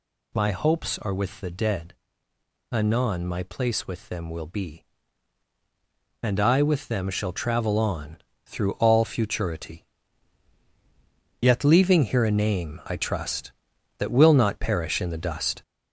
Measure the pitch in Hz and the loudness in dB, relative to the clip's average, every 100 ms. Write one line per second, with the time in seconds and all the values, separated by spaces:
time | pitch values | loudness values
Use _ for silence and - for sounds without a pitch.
0 | _ _ _ 107 104 95 151 165 - - | _ _ _ -2 -2 0 0 0 -4 -6
1 | 107 95 95 - 92 87 110 92 82 - | -4 -2 -4 -6 -10 -2 -2 -2 -6 -20
2 | _ _ _ _ _ _ _ 117 107 117 | _ _ _ _ _ _ _ -2 0 0
3 | 123 90 87 90 92 - 127 113 - 90 | 0 -2 -2 -4 -6 -4 -2 -2 -6 -12
4 | - 87 82 82 80 104 90 76 _ _ | -8 -8 -6 -8 -6 -6 -6 -10 _ _
5 | _ _ _ _ _ _ _ _ _ _ | _ _ _ _ _ _ _ _ _ _
6 | _ _ 110 98 104 135 147 147 - 104 | _ _ -4 0 2 2 2 -2 -2 -4
7 | 95 - 95 - 120 120 110 104 110 82 | -4 -4 -6 -4 -2 -2 0 0 0 -2
8 | 76 80 _ _ _ - 101 - 113 113 | -8 -14 _ _ _ -2 -2 2 4 4
9 | 113 - 107 - 92 80 - 80 _ _ | 2 -2 -4 -2 -4 -6 -10 -16 _ _
10 | _ _ _ _ _ _ _ _ _ _ | _ _ _ _ _ _ _ _ _ _
11 | _ _ _ _ 123 120 143 170 185 180 | _ _ _ _ 2 4 6 6 6 4
12 | 131 127 110 104 107 98 80 76 - 90 | 4 2 4 2 2 0 -4 -10 -8 -6
13 | - 87 76 - - _ _ _ _ _ | -2 -4 -4 -8 -10 _ _ _ _ _
14 | 104 120 160 143 107 - - 95 82 - | 0 6 6 6 4 2 0 0 -2 -4
15 | 90 82 85 78 - - _ _ _ | -4 -4 -4 -4 -6 -8 _ _ _